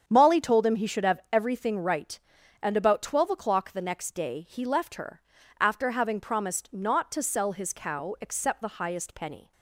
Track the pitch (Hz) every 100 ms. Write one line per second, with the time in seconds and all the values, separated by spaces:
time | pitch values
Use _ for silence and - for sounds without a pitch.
0 | _ 233 294 339 - 226 220 220 208 220
1 | 190 180 _ 226 220 202 233 208 175 160
2 | - - _ _ _ _ 202 208 208 208
3 | - 285 349 381 - 190 - 190 180 180
4 | - - 151 131 170 - 247 277 339 -
5 | - - _ _ - _ - - 247 240
6 | 226 214 - 220 190 170 - 202 202 285
7 | - 311 - 226 202 190 185 - 175 147
8 | 160 - - - 277 - 214 - 175 175
9 | - - 156 143 - _